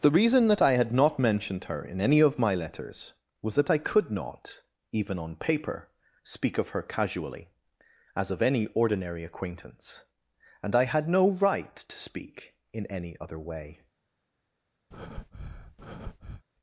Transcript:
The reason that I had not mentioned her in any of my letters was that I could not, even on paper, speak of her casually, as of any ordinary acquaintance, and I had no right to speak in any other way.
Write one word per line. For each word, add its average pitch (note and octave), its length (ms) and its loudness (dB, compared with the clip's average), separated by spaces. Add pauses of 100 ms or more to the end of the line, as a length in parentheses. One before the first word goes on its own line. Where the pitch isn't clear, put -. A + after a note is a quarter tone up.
The D3 100 6
reason A3+ 360 6
that G#3 160 4
I C#3 100 6
had A#2+ 180 2
not C3 280 4
mentioned G#2 460 0
her D2+ 180 -4
in F#2 180 -4
any C#3+ 200 6
of C#3 180 4
my G#2+ 160 4
letters - 580 -6 (300)
was G#2+ 100 0
that C#3+ 160 2
I D#3+ 80 4
could D#3 320 2
not, - 540 -6 (280)
even G2 280 -2
on E2 160 -6
paper, - 560 -4 (320)
speak - 340 -2
of G#2+ 120 -2
her F#2+ 120 -4
casually, E2+ 680 -4 (680)
as G2 160 0
of F2+ 100 -2
any A#2+ 320 2
ordinary F#2+ 500 0
acquaintance, - 800 -8 (600)
and G#2 120 -2
I B2 100 4
had D3+ 220 -2
no F#3 220 4
right F#3 460 0
to - 200 -6
speak - 600 -4 (180)
in A2 140 -6
any F2 340 -8
other D#2 160 -8
way. D#2 440 -10 (2750)